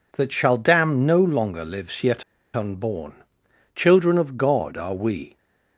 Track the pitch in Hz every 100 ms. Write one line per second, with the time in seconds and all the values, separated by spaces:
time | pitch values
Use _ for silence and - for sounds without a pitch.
0 | _ - 139 - 135 123 113 170 160 135
1 | 139 170 185 143 107 85 80 98 87 -
2 | 127 113 - _ _ 120 104 95 110 95
3 | 73 - _ _ _ _ _ - 175 185
4 | 170 175 151 123 131 135 76 82 87 95
5 | 110 98 - _ _ _ _